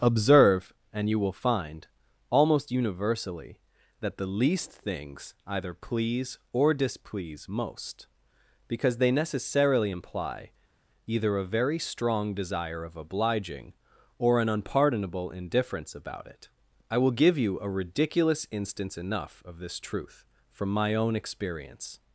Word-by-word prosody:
Observe, 115 -4 +7 0.2
and 105 0 -1
you 110 - +2
will 100 -2 +1
find, 90 -9 -2 0.5
almost 145 +1 +5
universally, 105 -6 -2 0.4
that - - -5
the 95 - -3
least 125 - +1
things 75 -8 -9
either 95 -3 -5
please 120 +2 -3
or 145 +5 +5
displease 100 - -5
most; - - -6 0.6
because 120 +1 0
they 125 -1 +5
necessarily 140 -5 +2
imply, 90 -3 -7 0.6
either 110 -3 +1
a 95 0 -6
very 130 +8 +1
strong 110 -8 -1
desire 85 -4 -4
of 85 0 -12
obliging, 95 - -3 0.5
or 120 0 +5
an 115 - +2
unpardonable 105 -4 +1
indifference 90 +8 -3
about - - -11
it. - - -20 0.4
I 120 - +2
will 130 -2 +3
give 160 +1 +6
you 105 -6 0
a 100 - -5
ridiculous 150 - +1
instance 100 -3 -6
enough 95 -2 -6
of 90 -2 -16
this 85 0 -8
truth, - - -9 0.2
from 100 - -5
my 105 +1 +1
own 110 +1 +1
experience. 90 -9 -7
105 Hz, 130 wpm, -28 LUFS, 95-125 Hz, 0.6 s, Observe